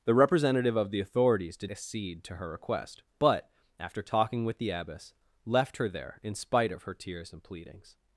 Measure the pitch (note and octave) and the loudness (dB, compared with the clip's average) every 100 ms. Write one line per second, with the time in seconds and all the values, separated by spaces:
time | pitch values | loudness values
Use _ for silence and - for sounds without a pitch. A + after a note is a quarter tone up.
0 | - A#2 C#3+ F3 C#3+ C3 B2 A2+ G2 G2+ | 4 6 6 6 4 4 2 0 0 -2
1 | G2 A#2+ B2 G#2+ E2+ - G2 G2+ - A2+ | 0 4 4 4 -2 -8 -10 -10 -10 -8
2 | F#2+ E2+ - F#2 F2 D#2+ - F#2 - - | -8 -10 -12 -10 -10 -8 -6 -6 -6 -18
3 | _ _ D3 G#2 _ _ _ - F2 - | _ _ 2 2 _ _ _ -12 -8 -8
4 | - A2 A2 A#2+ A2+ A2 A2 F2 E2 D2 | 0 2 2 0 -2 -2 -4 -4 -8 -12
5 | - _ _ _ - B2 C#3 - A2+ E2+ | -16 _ _ _ 0 0 0 -4 -4 -4
6 | B1+ - G#2+ G2 - B2 A2+ F2 - F#2 | -10 -10 -10 -10 0 0 0 -4 -12 -12
7 | - F2 E2 D#2+ _ F2+ E2 G2 - _ | -12 -12 -12 -18 _ -16 -14 -20 -20 _
8 | _ | _